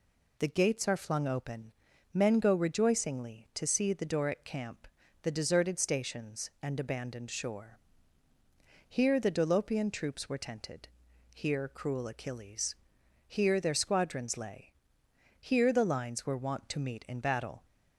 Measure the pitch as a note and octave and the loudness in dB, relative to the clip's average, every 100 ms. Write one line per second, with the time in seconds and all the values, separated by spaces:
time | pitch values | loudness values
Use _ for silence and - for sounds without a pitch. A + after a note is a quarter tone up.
0 | _ _ _ _ D3+ F#3 F#3+ A3 - F#3+ | _ _ _ _ -2 4 2 4 0 -2
1 | - D3+ C#3+ C3 - A2+ A2 _ _ _ | 0 0 0 -2 -4 -12 -14 _ _ _
2 | _ F#3 G3+ A3+ G#3 F#3 E3+ F3+ A3+ A3 | _ 4 6 8 6 4 2 4 4 4
3 | - C3 A#2+ A2 - - D3+ - G3+ F#3+ | 0 -6 -8 -12 -12 -6 -2 0 0 0
4 | D#3 D#3 D3 - - C#3+ A#2 - - _ | 0 0 0 -2 -6 -6 -6 -10 -20 _
5 | _ _ E3 D#3 D3 F3 F3 F3+ - C#3+ | _ _ -4 -2 4 4 4 0 0 0
6 | B2 A#2+ A2 A2 - _ C#3+ C#3 C3+ B2+ | -2 -8 -10 -12 -12 _ -4 -4 -2 -4
7 | B2 A#2+ A#2 - B2 G#2 A2+ - _ _ | -6 -8 -8 -6 -6 -6 -12 -20 _ _
8 | _ _ _ _ _ _ _ - _ - | _ _ _ _ _ _ _ -20 _ 2
9 | C4 C4+ G#3+ E3+ D#3+ F3+ - G#3+ G#3+ - | 4 4 2 2 4 2 2 -2 -2 -2
10 | D3 - - C#3 - G#2+ - - - _ | -6 -6 -8 -8 -8 -12 -12 -16 -18 _
11 | _ _ _ - D#3 C#3+ C3+ - D3 C3 | _ _ _ -6 -2 -2 -2 -6 -4 -2
12 | A#2+ A#2 C#3+ B2 G2+ G#2+ - - _ _ | -6 -8 -8 -8 -10 -6 -6 -8 _ _
13 | _ _ _ - G3 F#3+ F3 D3 - G3 | _ _ _ 2 2 4 2 0 2 2
14 | F3 C3+ A#2+ - G#2+ G2 - _ _ _ | 0 -4 -6 -8 -8 -12 -20 _ _ _
15 | _ _ _ _ - B3+ A#3+ B3 G#3+ C3 | _ _ _ _ 0 4 4 4 2 0
16 | A#2+ A#2+ - C3+ C3+ C3+ - D3+ C3+ A2+ | -2 -6 -4 -4 -2 -4 -6 -4 -4 -6
17 | - B2 C#3 B2+ A#2 - _ _ _ | -8 -4 0 -2 -2 -12 _ _ _